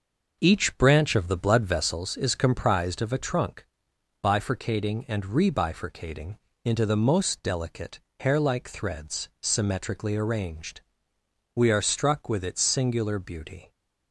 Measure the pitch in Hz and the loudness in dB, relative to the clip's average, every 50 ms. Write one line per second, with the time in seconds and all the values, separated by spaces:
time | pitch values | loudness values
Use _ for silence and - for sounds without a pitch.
0 | _ _ _ _ _ _ _ _ - 170 208 196 - - - _ 127 135 147 151 | _ _ _ _ _ _ _ _ 6 6 6 6 2 -4 0 _ 6 8 8 8
1 | 156 - - 110 85 87 95 90 - 98 107 123 113 90 90 80 - - - 82 | 6 4 0 0 0 0 -2 0 4 4 4 4 4 2 0 0 0 -4 -4 -6
2 | 92 - - - 208 123 - - - 127 123 - - 117 101 90 87 92 90 - | -6 -8 -6 -4 -2 -2 0 2 2 2 2 2 2 2 2 2 0 -2 -4 -4
3 | 117 107 127 123 - - - 175 127 85 - - _ _ _ _ _ _ _ _ | -4 -4 -4 -6 -4 -2 -2 -2 -2 -2 -6 -16 _ _ _ _ _ _ _ _
4 | _ _ _ _ - 101 101 104 - - 131 - - - 113 104 95 104 107 113 | _ _ _ _ 0 2 2 2 0 -2 -6 -4 -2 -2 -2 -2 -2 -2 -4 -4
5 | 127 - 110 104 95 95 104 147 196 202 143 - 85 82 80 - - 87 - - | -6 -4 -4 -4 -4 0 0 2 2 2 2 0 -2 -2 -4 -8 -10 -12 -10 -12
6 | - 80 76 71 76 87 107 _ _ _ _ _ _ 117 113 104 113 101 107 104 | -10 -10 -10 -10 -10 -12 -12 _ _ _ _ _ _ -2 0 2 2 2 2 2
7 | 110 127 156 196 190 - - _ - 104 92 85 82 80 _ - 85 - - - | 4 4 4 2 2 -2 -6 _ -4 -4 -4 -4 -6 -8 _ -12 -12 -12 -14 -20
8 | _ _ _ _ - 131 139 156 151 139 123 - - - - - - 95 82 76 | _ _ _ _ 0 0 2 2 2 0 0 -2 -6 -10 -10 -6 -6 -6 -6 -6
9 | 76 - - - - - _ _ - - - - 107 101 95 92 - - 98 - | -10 -10 -10 -10 -10 -12 _ _ -4 -2 0 0 0 0 0 -2 -4 -6 -8 -6
10 | - 104 104 107 107 110 117 107 95 85 80 78 80 - - - _ _ _ _ | -4 -2 -2 -2 -2 -2 -2 -4 -4 -6 -8 -10 -12 -14 -16 -16 _ _ _ _
11 | _ _ _ _ _ _ _ _ _ _ _ 120 120 117 110 104 - - - - | _ _ _ _ _ _ _ _ _ _ _ 2 4 4 4 4 2 0 -2 0
12 | - 143 147 - - - 113 98 90 90 - - - - - 139 131 123 117 117 | 0 0 0 -2 -4 -4 -4 -4 -4 -6 -4 -2 -2 0 0 0 0 0 0 0
13 | 110 104 104 101 92 - 87 80 76 - - 82 - _ _ _ _ _ _ _ | -2 -2 -4 -4 -6 -8 -10 -10 -10 -12 -16 -18 -18 _ _ _ _ _ _ _
14 | _ _ | _ _